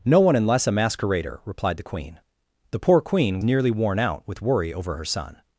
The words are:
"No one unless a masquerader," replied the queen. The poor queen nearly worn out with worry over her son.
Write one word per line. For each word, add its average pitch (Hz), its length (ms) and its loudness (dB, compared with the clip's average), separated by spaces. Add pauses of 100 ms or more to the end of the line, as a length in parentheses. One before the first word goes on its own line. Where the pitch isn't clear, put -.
"No 147 160 6
one 185 160 6
unless 113 320 2
a 120 40 0
masquerader," 101 720 -2
replied 95 320 -4
the 85 60 -14
queen. 82 360 -12 (520)
The - 80 -6
poor 175 220 4
queen 104 420 0
nearly 127 280 2
worn 107 280 0
out 107 260 -2
with - 160 -10
worry 98 320 -2
over 85 240 -6
her 78 80 -10
son. - 320 -8 (220)